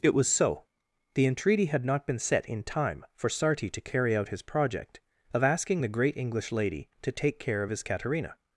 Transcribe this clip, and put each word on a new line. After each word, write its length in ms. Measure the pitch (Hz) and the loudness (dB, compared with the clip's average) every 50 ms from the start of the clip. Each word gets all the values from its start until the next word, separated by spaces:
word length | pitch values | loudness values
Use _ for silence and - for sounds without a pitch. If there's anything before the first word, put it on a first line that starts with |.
It 120 | - 151 - | 4 4 4
was 140 | 143 127 | 4 4
so. 380 | - - - 175 107 73 - - _ _ _ _ _ _ _ _ _ _ | 4 4 4 4 2 2 -2 -6 _ _ _ _ _ _ _ _ _ _
The 120 | 139 135 | 2 2
entreaty 400 | 135 131 - - 196 214 208 202 | 2 2 2 2 2 4 4 4
had 200 | 147 151 135 123 | 2 2 0 2
not 200 | 127 139 143 - | 0 0 0 0
been 140 | - 131 113 | -4 -4 -4
set 260 | - - 156 - - | 0 0 0 0 0
in 160 | - 117 107 101 | -2 -6 -6 -6
time 420 | - - 156 147 107 76 69 - _ _ | -4 -2 0 0 0 -2 -6 -12 _ _
for 140 | - - 113 | -4 -4 -2
Sarti 400 | - - 156 156 151 - - 92 | -2 0 0 0 2 0 -2 -6
to 100 | - - | -6 -8
carry 340 | - - - 127 127 120 110 | -10 -4 -2 0 2 2 2
out 140 | 107 101 - | 2 0 -2
his 120 | 104 92 | -6 -10
project 580 | - - - 151 147 127 110 82 - _ - - _ _ _ _ _ _ - | -10 -4 0 0 0 2 0 -4 -8 _ -18 -20 _ _ _ _ _ _ 0
of 100 | 120 127 | 2 2
asking 400 | 135 160 170 - - 196 175 | 4 2 0 0 -2 0 0
the 60 | 135 | 0
great 300 | 107 107 117 123 143 - | -2 0 0 0 0 0
English 340 | - 127 123 117 110 - - | -2 -6 -2 -2 -4 -4 -2
lady 380 | 113 110 107 98 80 73 - _ _ _ - | -2 0 0 0 -2 -4 -10 _ _ _ -8
to 80 | 135 | -6
take 280 | - - - 147 143 _ | -4 0 -2 -2 -2 _
care 220 | - 131 110 101 | -4 -4 -2 -2
of 100 | 101 104 | -2 -2
his 120 | 110 - | -4 -8
Caterina. 540 | - - 101 90 - 117 147 - 101 - - _ _ _ _ | -4 -4 -6 -4 -2 -4 -4 -4 -4 -8 -12 _ _ _ _